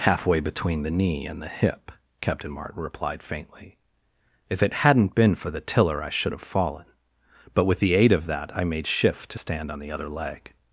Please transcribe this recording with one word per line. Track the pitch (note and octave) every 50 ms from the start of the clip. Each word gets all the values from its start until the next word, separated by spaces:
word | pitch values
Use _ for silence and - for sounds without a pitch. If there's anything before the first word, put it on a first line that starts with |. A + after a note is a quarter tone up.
"Halfway | - G#2 F2 - - F#2+ E2+ D#2+
between | D2+ D#2+ - - - F2+ E2 D2+
the | D2 D#2
knee | E2 F2+ F#2+ F#2 D#2 C#2+ C#2
and | D2 D#2 D2+ D#2
the | D#2
hip," | - - - F2+ - - _ - - _ _ _ _ _
Captain | - - D#2+ - - D2
Martin | C#2+ C#2+ - - C#2+ C#2+
replied | D#2+ D2 - - - D2 D2 C#2
faintly. | - - E2 D2+ - _ - - - - _ _ _ _ _ _ _ _ _ _ _ _ _ _ _ _
"If | - F#2 G#2
it | G2 - -
hadn't | - D3 C3+ B2 G#2 F#2+ -
been | - A2+ G#2+ F2+
for | - - E2
the | D2+ D#2
tiller | - - - B2 G2 E2 D2+ D2
I | D2+ D2+
should | - - - -
have | - C#2+
fallen, | - - - G2 F2+ D#2 C#2 D2+ - _ _ _ _ _ _ _ _ _ _ _ _ - _
but | F#2+ F#2
with | F#2+ F2+ -
the | G#2 F#2 F2
aid | G2 A2+ A#2+
of | G2+ D#2+ D#2+
that | D#2+ D2+ C#2+ D2 D2 -
I | - F2+
made | E2+ D#2+ D#2+ D#2
shift | - - - - G2 E2+ - - _
to | -
stand | - - - F2+ D#2+ D#2 D2
on | D2 C#2+
the | D2 D2
other | D2+ D2 D2 D2+
leg. | D2 D#2+ D#2+ C#2+ C#2 - _ - _ _ _ _